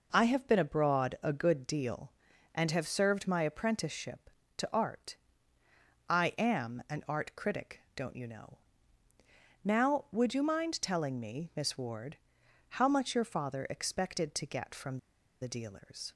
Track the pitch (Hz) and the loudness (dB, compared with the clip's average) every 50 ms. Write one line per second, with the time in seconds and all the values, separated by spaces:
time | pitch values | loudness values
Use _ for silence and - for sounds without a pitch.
0 | _ _ - 190 233 233 262 262 - - 226 196 156 147 - 156 151 147 139 135 | _ _ 6 6 6 6 4 2 4 4 6 6 6 2 2 4 4 6 6 4
1 | 131 123 - - - 165 143 143 - 170 165 139 127 - 156 151 131 120 104 - | 2 2 -2 -2 -2 -2 0 4 4 4 4 4 0 -4 -2 -2 -2 -2 -4 -4
2 | - - _ _ _ _ - _ _ _ - 160 165 160 156 180 156 - - - | -8 -16 _ _ _ _ -20 _ _ _ -2 0 0 2 2 0 0 0 2 4
3 | 196 196 202 196 - 185 180 170 156 151 - - - 226 226 - - 147 - - | 4 4 4 2 0 0 2 2 2 0 0 0 0 0 0 0 -2 -4 -6 -6
4 | - 127 - - _ - _ _ _ _ _ - - - - 226 214 135 - - | -8 -8 -10 -12 _ -20 _ _ _ _ _ -6 -6 0 0 0 0 0 -4 -8
5 | _ - - _ _ _ _ _ _ _ _ _ _ _ - - _ _ _ _ | _ -16 -16 _ _ _ _ _ _ _ _ _ _ _ -20 -20 _ _ _ _
6 | _ - 170 175 175 151 - - 208 240 220 156 117 113 120 123 - - 147 143 | _ 0 2 4 4 2 2 2 2 2 2 0 -2 -4 -6 -10 -8 -6 -8 -6
7 | - - 147 151 - - _ - - 208 202 - - _ - - _ _ _ - | -4 -4 -2 -2 -4 -4 _ -4 -4 -2 -2 -2 -8 _ -18 -20 _ _ _ -8
8 | 135 120 - - 123 117 110 107 - - - _ _ _ _ _ _ _ _ _ | -8 -6 -6 -10 -10 -10 -10 -14 -16 -18 -20 _ _ _ _ _ _ _ _ _
9 | _ _ _ - _ _ - - - - - _ - 196 208 226 254 277 294 277 | _ _ _ -20 _ _ -20 -20 -20 -20 -20 _ 0 2 2 4 4 4 2 0
10 | - _ - 214 247 226 254 269 285 311 311 320 330 330 320 - - - 190 170 | -2 _ 0 2 2 2 2 0 2 2 0 0 -2 -2 -2 -4 -2 -2 0 0
11 | 156 139 131 123 117 104 113 143 170 160 _ 156 143 - - - 127 117 117 107 | 0 -2 -2 -4 -6 -6 -6 -8 -8 -6 _ -4 -4 -4 -4 -4 -6 -6 -6 -8
12 | 110 143 160 _ _ _ _ _ _ _ _ _ _ _ - - 240 277 285 277 | -10 -12 -14 _ _ _ _ _ _ _ _ _ _ _ 0 2 4 4 4 2
13 | 247 - - 240 226 - - 175 143 135 135 135 - - - - - - - - | 0 0 0 -2 -2 0 -2 -4 -4 -2 -4 -6 -6 -6 -6 -4 -4 -4 -2 -2
14 | 185 - - - 165 147 - - 156 - - 127 - - - - - 135 131 127 | -4 -2 0 -2 -2 -2 -2 -6 -6 -4 -6 -6 -6 -8 -12 -10 -8 -8 -8 -8
15 | _ _ _ _ _ _ _ _ 127 123 - 120 113 107 98 - - - - - | _ _ _ _ _ _ _ _ -8 -6 -6 -6 -8 -8 -12 -14 -18 -18 -14 -10
16 | - - - | -10 -10 -10